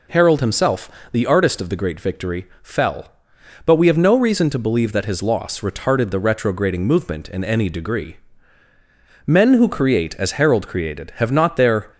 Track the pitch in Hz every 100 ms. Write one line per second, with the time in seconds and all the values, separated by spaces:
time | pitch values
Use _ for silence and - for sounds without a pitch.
0 | _ 165 175 151 123 - 175 95 - -
1 | - 120 113 165 170 - 90 92 95 82
2 | 98 - 90 87 - - - - 117 73
3 | - _ _ _ - - - 160 170 160
4 | 185 254 240 208 160 131 113 117 113 104
5 | 107 92 104 110 104 - 101 - - 131
6 | 110 98 107 110 107 92 98 90 95 170
7 | - 78 - 92 95 113 98 82 82 80
8 | 76 - - - _ _ _ _ _ _
9 | _ _ - 170 233 254 233 - 135 113
10 | 82 - 95 - 151 113 - 92 80 71
11 | 80 - 117 143 165 - 123 110 -